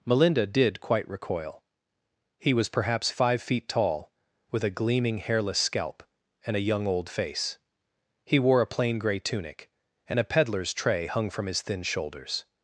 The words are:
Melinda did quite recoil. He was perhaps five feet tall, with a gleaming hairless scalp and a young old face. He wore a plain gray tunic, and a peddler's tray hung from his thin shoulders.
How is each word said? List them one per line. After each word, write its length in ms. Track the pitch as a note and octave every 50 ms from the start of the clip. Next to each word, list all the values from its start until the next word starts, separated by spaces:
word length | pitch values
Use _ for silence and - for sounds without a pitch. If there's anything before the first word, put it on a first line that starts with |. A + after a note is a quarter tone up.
| _
Melinda 400 | A#2+ B2 C3 D#3+ F3 E3 B2+ G#2
did 340 | G2+ G2+ C3+ B2+ G#2+ F#2 -
quite 280 | - - A#2 A2 -
recoil. 540 | - G2 - - - F#2+ E2 D#2 C#2+ - - _ _ _ _ _ _ _ _ _ _ _ _ _ _ _ _
He 140 | - D3 C3
was 160 | A#2 A2 -
perhaps 420 | - B2 A2 A#2 A#2 A2+ - -
five 300 | - - B2+ B2 B2 A#2
feet 260 | - - B2+ A#2 _
tall, 440 | - - A#2+ G#2+ F2+ D#2 D2+ D#2+ _ _ _ _ _ _ _ _ _
with 140 | - A2+ G#2+
a 60 | G#2+
gleaming 500 | F#2 - A2+ A#2 A#2+ B2+ B2 A#2 A2 G#2
hairless 400 | - - A2+ A2 G#2+ G2 F#2 -
scalp 440 | - - - G#2 E2 D2+ - - - _ _ _ _ _ _ _ _
and 100 | - G#2+
a 60 | G2+
young 260 | G2+ G#2+ G#2+ G#2 G#2
old 220 | G2+ F#2 F2+ E2+
face. 500 | - - - F#2+ D2+ C#2+ - - - - _ _ _ _ _ _ _ _ _ _ _ _ _ _
He 160 | - D3+ C#3+
wore 220 | B2+ C3 C3 B2
a 40 | A2+
plain 320 | - - - B2 A#2 A#2
gray 220 | A2 G#2 A2 G2+ G2
tunic, 500 | _ - - G#2 E2+ D2+ - - - _ _ _ _ _ _ _ _
and 100 | - -
a 60 | A#2+ A2+
peddler's 480 | _ - D#3+ D3+ A#2 G#2 F#2+ F2+ - -
tray 320 | - - B2+ G#2 F2 E2+
hung 240 | - - A#2 A2 G2+
from 160 | - - G2+
his 160 | F#2+ F2+ -
thin 200 | - - G#2 F#2
shoulders. 640 | F2+ - - F#2 D#2 D2+ D2+ C#2+ C2 - - - - _ _ _